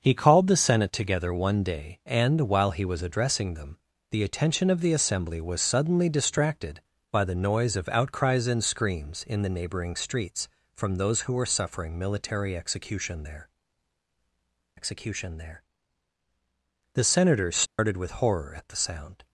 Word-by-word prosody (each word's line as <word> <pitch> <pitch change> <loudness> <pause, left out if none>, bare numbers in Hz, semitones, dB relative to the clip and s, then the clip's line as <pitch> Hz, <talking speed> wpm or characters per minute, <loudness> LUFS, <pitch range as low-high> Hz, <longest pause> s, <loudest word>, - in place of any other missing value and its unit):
He 130 -1 +4
called 170 +5 +8
the 195 -2 +5
Senate 110 - +4
together 95 -5 -2
one 95 +3 0
day, 90 -2 -6
and, 130 +5 +2
while 100 0 +3
he 100 - -4
was 90 -2 -4
addressing 100 +1 -1
them, 75 0 -14 0.3
the 110 -1 -1
attention 160 - +1
of 180 -2 +1
the 175 -2 +2
Assembly 90 - +1
was 85 +1 -4
suddenly 175 +7 +3
distracted 150 - 0 0.3
by 100 - +2
the 95 0 -3
noise 110 +2 +1
of 95 -4 -4
outcries 125 +1 +1
and 120 -3 0
screams 85 -8 -2
in 105 -2 -3
the 95 -2 -3
neighboring 85 0 -6
streets - - -4 0.2
from 95 -2 -3
those 100 +4 +1
who 130 - -4
were 125 0 -1
suffering 90 -6 -2
military 100 0 -4
execution 85 -1 -6
there 75 +1 -15 1.3
execution 85 -3 -7
there. 80 0 -16 1.3
The 125 - +1
senators 145 - +4
started 110 -3 +2
with 90 -2 -6
horror 85 - -1
at 80 - -16
the - - -14
sound. 85 0 -4
100 Hz, 155 wpm, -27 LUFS, 90-125 Hz, 1.3 s, called